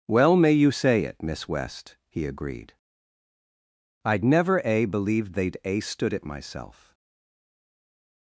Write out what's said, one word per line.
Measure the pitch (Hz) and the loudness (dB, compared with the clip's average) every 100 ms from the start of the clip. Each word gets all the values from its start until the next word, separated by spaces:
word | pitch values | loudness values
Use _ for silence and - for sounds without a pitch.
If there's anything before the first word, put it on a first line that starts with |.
| - | 2
"Well | 110 147 | 4 6
may | 180 156 | 6 6
you | 151 143 | 6 4
say | - 135 113 | 2 2 2
it, | 71 - | 0 -6
Miss | 82 76 - | -8 -6 -6
West," | 76 64 - - _ _ | -6 -6 -12 -20 _ _
he | - | -6
agreed. | 71 69 71 60 55 _ _ _ _ _ _ _ _ _ _ _ _ _ | -6 -6 -8 -10 -14 _ _ _ _ _ _ _ _ _ _ _ _ _
"I'd | 113 107 | -4 0
never | 117 160 180 190 | 4 2 2 0
a | 120 110 | 0 0
believed | 113 104 98 110 104 | 0 -2 0 -2 -2
they'd | 92 92 - | -4 -4 -4
a | 98 101 | -6 -6
stood | - - 117 | -6 -6 -4
it | 104 | -4
myself. | - 71 - 69 52 _ _ _ _ _ _ _ _ _ _ _ _ _ _ _ | -8 -12 -12 -14 -14 _ _ _ _ _ _ _ _ _ _ _ _ _ _ _